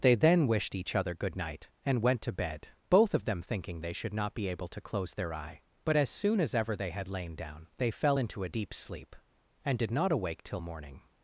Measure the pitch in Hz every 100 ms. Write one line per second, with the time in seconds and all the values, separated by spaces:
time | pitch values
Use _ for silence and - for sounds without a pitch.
0 | 131 117 156 175 131 73 - 95 - 104
1 | 92 85 98 80 80 76 - _ 139 123
2 | 117 127 - 95 82 78 - _ _ 190
3 | 220 131 120 92 - 104 92 85 85 -
4 | 107 107 104 - 98 90 90 - - 104
5 | 92 - 87 78 76 80 _ _ - 151
6 | 139 - 202 220 139 123 110 104 95 92
7 | 92 95 87 80 78 76 82 - 120 -
8 | 147 139 120 - 92 113 101 - - 95
9 | - - _ _ _ _ 147 123 113 123
10 | 185 139 90 82 - 92 85 80 73 67
11 | _ _